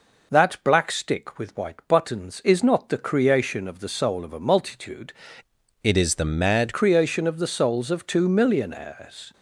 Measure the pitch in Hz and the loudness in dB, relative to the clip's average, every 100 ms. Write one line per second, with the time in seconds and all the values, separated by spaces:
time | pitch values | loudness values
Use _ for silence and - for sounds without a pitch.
0 | _ _ _ 147 180 - - 156 - - | _ _ _ 4 4 0 2 2 0 -8
1 | - 123 - - 107 - 87 - _ 165 | -4 -6 -6 -12 -10 -8 -10 -10 _ 0
2 | - 110 90 - 214 180 247 240 - 139 | 2 -10 -10 -4 2 2 4 2 0 -6
3 | - 147 131 135 - 104 95 90 98 - | -2 2 4 4 0 -6 -8 -10 -10 -2
4 | 123 92 82 80 123 185 - - - - | -2 -2 -8 -6 0 0 0 -16 -16 -14
5 | - - - - _ _ _ _ 110 95 | -16 -20 -20 -20 _ _ _ _ 2 2
6 | 85 - 78 78 92 110 117 - 208 170 | 2 0 -2 0 2 2 0 0 4 4
7 | 160 - 165 160 170 - 131 120 123 170 | 2 -2 -4 -4 -8 0 0 0 -2 -6
8 | - 170 180 190 247 175 98 76 - - | -2 0 2 2 2 0 -2 -8 -14 -16
9 | - - - _ | -18 -18 -20 _